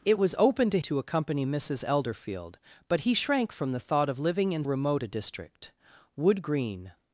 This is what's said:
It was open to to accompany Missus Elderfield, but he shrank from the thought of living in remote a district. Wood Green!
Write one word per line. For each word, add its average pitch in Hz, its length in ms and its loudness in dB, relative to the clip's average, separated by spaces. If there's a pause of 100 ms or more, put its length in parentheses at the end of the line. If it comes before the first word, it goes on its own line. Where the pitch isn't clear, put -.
It 208 140 4
was 190 220 2
open 233 320 4
to 190 80 2
to 143 200 -2
accompany 143 460 -2
Missus 139 380 -4
Elderfield, 107 720 -4 (320)
but 170 120 2
he 240 140 2
shrank 262 360 0
from 135 200 -4
the 123 80 -2
thought 147 300 0
of 131 100 -6
living 175 340 0
in 156 120 -2
remote 139 400 0
a 117 60 -6
district. - 640 -10 (460)
Wood 185 240 2
Green! 113 500 -4 (220)